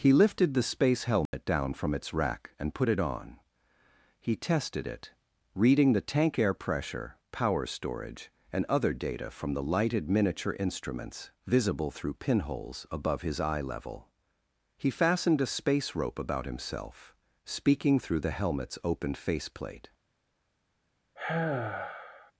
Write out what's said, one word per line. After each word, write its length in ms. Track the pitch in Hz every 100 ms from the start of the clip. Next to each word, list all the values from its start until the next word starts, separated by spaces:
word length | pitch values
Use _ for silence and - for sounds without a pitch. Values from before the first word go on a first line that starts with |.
He 120 | 139
lifted 420 | 139 208 - 170
the 80 | 131
space 400 | - - 135 123
helmet 420 | - 107 76 67
down 300 | - 78 69
from 200 | 67 78
its 200 | 71 -
rack 380 | 78 71 57 - _
and 160 | 78
put 140 | - 123
it 140 | 92
on. 380 | 80 58 55 - _ _ _ _ _ _ _ _
He 160 | - 110
tested 500 | - 160 - 73 -
it, 240 | 57 - _ _ _ _ 92
reading 360 | 117 139 139
the 80 | 107
tank 380 | - 139 160 -
air 160 | 104
pressure, 640 | 95 - 76 - 62 57 - _
power 340 | - 117 85 64
storage, 640 | - 71 58 55 57 - _ _
and 120 | 95 -
other 260 | 139 101
data 380 | 65 71 60 55
from 220 | - 73
the 80 | 69
lighted 440 | 69 92 113 117 76
miniature 460 | 104 98 - 101 -
instruments 720 | 98 - - 62 58 - - _ -
visible 420 | 123 101 73 76
through 240 | - 76
pinholes 720 | - - 117 73 64 57 71 -
above 300 | 80 80 71
his 180 | 85 73
eye 200 | 78 76
level. 460 | 67 55 62 53 - _ _ _ _ _ _ _
He 140 | 143
fastened 500 | - 165 180 180 151
a 60 | 131
space 480 | - - 143 - 85
rope 240 | 65 -
about 260 | 67 69 64
himself, 680 | 62 - 55 52 - - _ _ _
speaking 540 | - - - 143 143 135
through 240 | - 80
the 120 | 80
helmet's 440 | 78 95 71 64 -
open 300 | 87 82 71
faceplate. 720 | 71 - 80 - - 52 - - _ _ _ _ _ _ _ _ _ _ _ _ - - 160 160 131 110 98 - - - - -